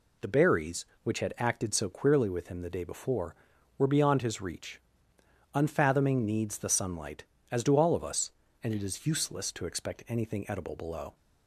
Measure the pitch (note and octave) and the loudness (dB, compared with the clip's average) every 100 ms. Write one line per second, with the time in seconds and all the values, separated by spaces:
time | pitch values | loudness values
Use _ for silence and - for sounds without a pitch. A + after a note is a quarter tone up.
0 | _ _ G#2 C3 F3 G2 D#2 F2+ - _ | _ _ 0 4 6 4 0 -10 -12 _
1 | A#2 - F#2+ - A#2+ - A2 - G2 - | -4 -2 -4 -2 -2 0 -2 -2 -4 0
2 | C#3 D3 G#2+ F2 - F2+ F2 F#2 F2 F2+ | 4 4 2 -2 -6 -8 -6 -6 -6 -6
3 | - A#2+ E2+ - _ _ _ - C3+ C#3+ | -4 -2 -4 -10 _ _ _ 0 2 4
4 | D3 C#3 A#2 - F#2+ D#2 - - _ _ | 4 4 0 -4 -8 -10 -14 -18 _ _
5 | _ _ _ _ _ C#3 D3 - C#3 C3+ | _ _ _ _ _ 0 0 4 4 4
6 | C#3 C3 G#2+ A2 G#2+ - G2 - F#2 E2+ | 4 2 2 0 -2 -4 -2 0 0 -6
7 | D2 D2+ - _ _ A#2+ A2+ C#3 E3+ A#2 | -10 -14 -18 _ _ 0 4 6 6 2
8 | D2+ - - _ _ _ A#2 G#2+ G2 - | -2 -4 -4 _ _ _ -4 -2 -4 -4
9 | D3+ D#3 - G2 - - F2 - - F2 | -2 -2 -2 -4 -8 -6 -6 -6 -8 -10
10 | - A#2 A2 G#2 G2 G2 E2 D2+ E2 E2 | -4 -2 -2 -4 -4 -6 -6 -8 -8 -8
11 | C#2+ _ _ _ | -8 _ _ _